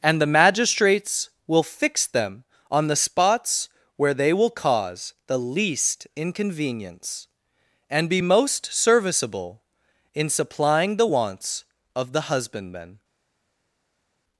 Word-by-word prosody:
And 155 0 +3
the 150 - +4
magistrates 200 +5 +4 0.2
will 165 0 +3
fix 290 - 0
them 105 +1 -4 0.3
on 150 +2 +1
the 150 - 0
spots 195 +9 +2 0.3
where 145 0 +1
they 140 +3 +1
will 225 +6 +3
cause 90 - -3
the 130 - -1
least 130 - -1
inconvenience 150 - -6 0.6
and 155 +4 0
be 185 +1 +1
most 200 +10 +2
serviceable 125 - +1 0.5
in 155 +1 -2
supplying 155 +8 +1
the 230 0 +4
wants 105 - -3 0.3
of 125 0 -5
the 155 - -1
husbandmen. 100 - -7
155 Hz, 115 wpm, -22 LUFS, 125-190 Hz, 0.6 s, the